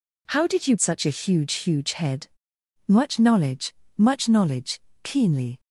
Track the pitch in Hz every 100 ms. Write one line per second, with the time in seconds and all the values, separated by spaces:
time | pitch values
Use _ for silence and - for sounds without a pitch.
0 | _ _ - 277 339 370 - 220 - 165
1 | 156 - - 175 143 - - 147 143 -
2 | 156 135 - _ _ _ _ _ - 202
3 | 294 - 233 226 139 131 - _ - -
4 | 220 269 - 220 170 127 - - _ _
5 | - 277 214 139 123 127 _